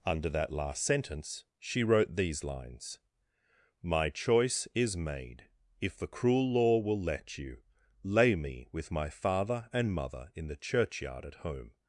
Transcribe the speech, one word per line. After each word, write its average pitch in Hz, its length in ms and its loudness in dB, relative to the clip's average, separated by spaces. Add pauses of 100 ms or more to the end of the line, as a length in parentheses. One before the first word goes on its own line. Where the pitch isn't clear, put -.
Under 80 260 0
that 78 220 0
last 73 320 -4
sentence, 135 600 -2 (140)
she - 240 -2
wrote 107 320 4
these 87 280 0
lines: 64 560 -10 (840)
"My 80 260 2
choice 120 640 2
is 113 240 0
made. 69 500 -6 (320)
If - 200 -6
the - 80 -4
cruel 127 440 2
law 117 280 6
will 104 220 0
let 80 360 -4
you, 67 240 -10 (400)
lay 110 320 4
me 69 380 -6
with 80 200 -8
my 76 200 -2
father 104 640 -2
and 120 180 0
mother 65 420 -6
in 80 140 -10
the 73 80 -6
churchyard 69 720 -2
at - 200 -14
home. 65 260 -8 (160)